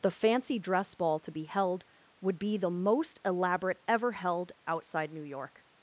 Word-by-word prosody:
The 195 - +4
fancy 235 - +2
dress 185 +1 0
ball 160 -3 +2
to - - -11
be 155 0 -6
held 185 +1 0 0.4
would 190 -2 0
be 210 +1 0
the 185 -4 0
most 205 - +2
elaborate 185 0 +1
ever 235 +1 +4
held 180 -2 -2
outside 160 -1 -2
New 155 -1 -9
York. 140 -2 -11
185 Hz, 175 wpm, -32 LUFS, 170-200 Hz, 0.4 s, The